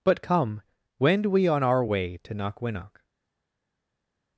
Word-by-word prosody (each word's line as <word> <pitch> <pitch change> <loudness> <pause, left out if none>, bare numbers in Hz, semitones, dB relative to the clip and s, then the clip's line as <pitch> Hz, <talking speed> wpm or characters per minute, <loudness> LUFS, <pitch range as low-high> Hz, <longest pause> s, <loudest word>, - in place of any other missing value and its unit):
But 185 -2 +3
come, 125 - 0 0.3
wend 190 +11 +3
we 190 -2 +3
on 150 -3 +2
our 125 -1 +3
way 95 -5 -3
to 110 - -11
Knockwinnock." 105 -1 -8
125 Hz, 125 wpm, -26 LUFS, -, 0.3 s, But